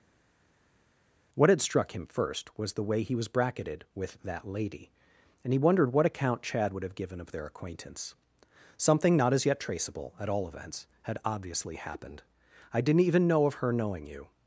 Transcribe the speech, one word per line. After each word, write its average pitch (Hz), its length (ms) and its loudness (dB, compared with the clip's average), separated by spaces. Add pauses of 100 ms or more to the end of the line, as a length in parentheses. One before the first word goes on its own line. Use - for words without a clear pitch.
(1300)
What 143 140 6
had 185 140 6
struck - 340 0
him 85 100 -8
first - 520 -6
was 104 160 -4
the 107 100 -4
way 110 200 0
he 123 120 -2
was 113 140 -4
bracketed 117 640 -2
with 95 280 -8
that 90 240 -8
lady; 101 460 -6 (540)
and 123 80 0
he 139 40 2
wondered 147 360 4
what 151 100 6
account 131 380 0
Chad 104 320 -2
would 95 100 -6
have 95 140 -8
given 92 240 -8
of 85 100 -12
their 78 160 -8
acquaintance. - 680 -12 (640)
Something 165 380 4
not 123 160 6
as 135 140 2
yet 139 140 2
traceable, - 600 -8
at 101 80 -4
all 101 200 -2
events, 73 400 -14 (140)
had 110 240 -6
obviously 95 500 -4
happened. 73 460 -12 (500)
"I 117 80 2
didn't 151 220 4
even 175 260 4
know 156 180 4
of 139 100 0
her 120 180 0
knowing 101 320 -2
you." 71 220 -14 (180)